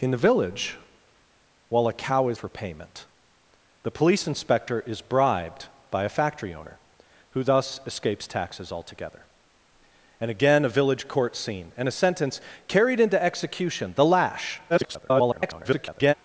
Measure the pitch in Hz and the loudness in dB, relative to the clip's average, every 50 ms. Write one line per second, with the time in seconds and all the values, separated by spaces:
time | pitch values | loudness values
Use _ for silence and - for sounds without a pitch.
0 | 131 131 131 120 139 208 254 208 110 90 95 - - - - - - _ _ _ | 0 0 0 4 4 4 4 4 0 -2 -4 -8 -8 -8 -10 -14 -20 _ _ _
1 | _ _ _ _ _ _ _ _ _ _ _ _ _ _ 117 120 120 113 104 - | _ _ _ _ _ _ _ _ _ _ _ _ _ _ 0 2 2 2 -2 -4
2 | - - 131 135 131 123 117 - - 95 - - 110 92 80 76 85 - _ - | -4 0 0 0 2 0 -2 -6 -10 -14 -10 -10 -10 -10 -10 -12 -16 -18 _ -20
3 | - _ _ _ _ _ _ _ _ _ _ _ _ _ _ _ - 117 - - | -20 _ _ _ _ _ _ _ _ _ _ _ _ _ _ _ -8 -8 0 2
4 | 151 170 202 196 - 165 143 - - - 123 113 - - 123 113 - 113 110 - | 4 4 4 2 0 -4 -6 -6 0 0 0 0 2 -2 -6 -4 -4 -6 -10 -10
5 | - - 123 131 135 135 107 90 85 82 82 - - - _ _ _ _ - 95 | -6 -2 2 2 4 4 2 0 -4 -8 -12 -16 -20 -20 _ _ _ _ -2 -2
6 | 98 104 - - 151 151 - - 117 92 85 78 76 76 - _ _ _ _ _ | -2 -2 0 0 -2 -2 -2 -6 -10 -10 -10 -12 -14 -18 -20 _ _ _ _ _
7 | _ _ _ _ _ _ _ 131 131 131 135 131 123 - - - - - - - | _ _ _ _ _ _ _ -2 2 4 4 2 2 0 -12 -12 -12 -12 -12 -4
8 | - 117 104 - - - - 90 90 90 - - 95 - 92 85 - - - - | -2 -2 -2 -2 -8 -6 -6 -6 -6 -6 -8 -14 -12 -10 -10 -12 -12 -14 -14 -12
9 | 87 78 - - - _ _ _ _ _ _ _ _ _ _ _ _ _ _ _ | -12 -14 -14 -18 -20 _ _ _ _ _ _ _ _ _ _ _ _ _ _ _
10 | _ _ _ _ 113 117 113 98 139 143 147 147 147 123 104 139 139 135 135 - | _ _ _ _ -6 -6 0 2 4 6 6 6 4 2 2 2 2 2 0 -2
11 | - - - 139 120 120 - - - 120 104 92 87 85 - - 127 131 - - | -4 -2 0 0 0 0 -4 -8 -8 -6 -8 -8 -10 -12 -8 -4 -4 -4 0 2
12 | - 185 175 - 151 131 - - - - - - _ - - 190 226 254 254 220 | 2 2 2 0 -2 -4 -4 -8 -16 -18 -20 -18 _ 0 2 4 4 4 4 2
13 | 233 208 190 170 175 175 - - - 151 - - 185 170 - - 117 92 85 - | 2 4 4 0 0 0 -2 -4 -8 -8 -6 -4 -4 -4 -2 -4 -8 -4 2 4
14 | 143 165 180 180 160 - - - - - - - - - 170 175 - - - - | 6 6 6 4 4 0 -2 -6 -10 -10 -10 -12 -4 0 0 0 0 0 -8 -14
15 | - - 131 131 123 120 120 - - - - 82 - 131 139 139 - - - - | -2 2 4 4 4 2 0 -2 -4 -6 -6 -8 -2 0 0 0 -2 -8 -4 2
16 | 139 143 147 _ | 2 2 4 _